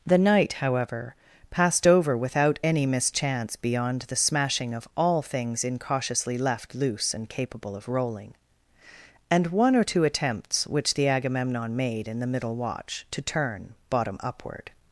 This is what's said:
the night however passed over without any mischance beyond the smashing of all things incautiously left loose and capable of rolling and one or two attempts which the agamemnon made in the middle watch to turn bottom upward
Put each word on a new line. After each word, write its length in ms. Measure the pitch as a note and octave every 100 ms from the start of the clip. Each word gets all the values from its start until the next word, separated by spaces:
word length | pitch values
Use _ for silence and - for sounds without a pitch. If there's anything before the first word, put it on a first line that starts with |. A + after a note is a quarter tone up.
the 120 | - F3+
night 360 | G3 G#3 D#3+
however 600 | - C3+ B2+ B2 A#2 B2 - _ _ -
passed 340 | - F3 -
over 320 | F3 F3+ D3+ A#2+
without 420 | B2+ D3 D3 D3
any 240 | D#3+ D#3+ C3+
mischance 720 | B2+ - - C#3+ B2+ A2 -
beyond 460 | A#2+ A#2+ B2 B2+
the 140 | - B2+
smashing 580 | - D3+ C#3 - B2
of 120 | A#2 - -
all 260 | F3 E3
things 420 | - C3 A#2+ A#2
incautiously 760 | B2+ B2+ - C3+ - B2 - B2
left 380 | C3+ A#2 - B2+
loose 380 | C#3 G#2 -
and 160 | A#2 A2
capable 460 | - B2+ A2+ G#2 G2
of 120 | A#2+
rolling 460 | B2+ B2 G#2 G#2 - _ _ _ _ - - - _ _
and 180 | F3 E3+
one 280 | F#3 B3+ B3+
or 80 |
two 200 | G#3 F3+
attempts 640 | D3+ - C#3 G#2+ - - -
which 260 | D3 -
the 140 | - C#3
agamemnon 680 | C3 B2+ B2+ B2+ A#2+ A2+ A#2
made 320 | B2+ A2 A2
in 120 | A2+
the 80 | B2
middle 280 | B2+ A#2+ A#2
watch 500 | A#2+ - - - -
to 100 | -
turn 540 | - D#3+ C3+ G2 - - _
bottom 280 | B2+ A2 F#2+
upward 500 | A#2+ - - - - _ _